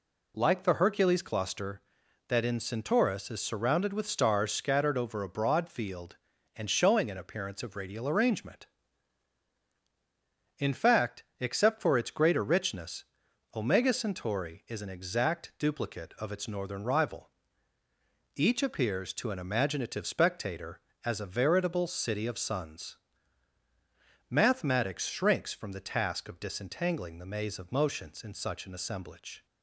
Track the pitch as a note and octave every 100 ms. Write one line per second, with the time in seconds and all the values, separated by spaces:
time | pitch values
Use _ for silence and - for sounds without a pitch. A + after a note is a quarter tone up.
0 | _ _ _ A2 B2 F3+ - C#3+ F#3+ F#3
1 | F#3 F3+ - G#2 F#2 - G2 G2+ _ _
2 | _ _ _ A#2+ A2+ A#2+ - A2+ - A#3+
3 | C3+ G2+ - A2+ - G#2+ A#2 D#3 G2 G2
4 | - - A#2+ G#2 G#2+ - - C#3 D3 C3
5 | A#2+ G#2+ G2 G#2+ A2+ D#3 E3 - G#2 F2+
6 | F2 - _ _ _ - G#2+ - F#3 A3+
7 | B2 F#2+ F2 A2+ G2 G2 A2+ G2+ F#2+ G#2
8 | C3 F3 B3 G#3 - - - _ _ _
9 | _ _ _ _ _ _ _ _ _ _
10 | _ _ _ _ _ _ C#3 C3+ A#3 A3
11 | A#2+ - _ _ B2+ - A3 - F3 C3
12 | - - D#3 D3+ G#2+ F3+ F#3+ F#2 E2 -
13 | - _ _ _ _ A2+ A2 G#3 B3+ -
14 | G#2 F#2 A#2 G2+ E2+ E2 _ A2+ G2+ F2+
15 | F#2 A2 C3+ E3+ - _ D3+ D3 G#2+ F2+
16 | E2 - G#2+ G2+ - G2+ F#2+ G2 G#2+ C#3+
17 | D#3 D#2+ - _ _ _ _ _ _ _
18 | _ _ _ - E3 B3 C4+ - A#2 F#2+
19 | F#2 - A#2 F#2+ F2+ G#2+ D3 D3 A#2+ G#2+
20 | - - F3 F3 G2 E2+ E2+ F2 _ _
21 | A#2+ G#2+ G2 G2+ C#3 F3+ F3 F3 F3 -
22 | - G#2 A2+ A#2 - G2+ D#2+ D#2 - -
23 | _ _ _ _ _ _ _ _ _ _
24 | _ _ _ B2+ A3+ B3+ C#3+ B2+ G2+ F2+
25 | - - G3 D3 - - G#2 F#2+ - B2+
26 | G2 - - G2 G2+ - G2+ - F3 D#3+
27 | F2 E2 F2+ G#2 G#2+ F#2+ F2 C3 D3 -
28 | D#2 - A2 F#2 A2 F2 G2 F#2 - G2
29 | E2+ E2 - - _ _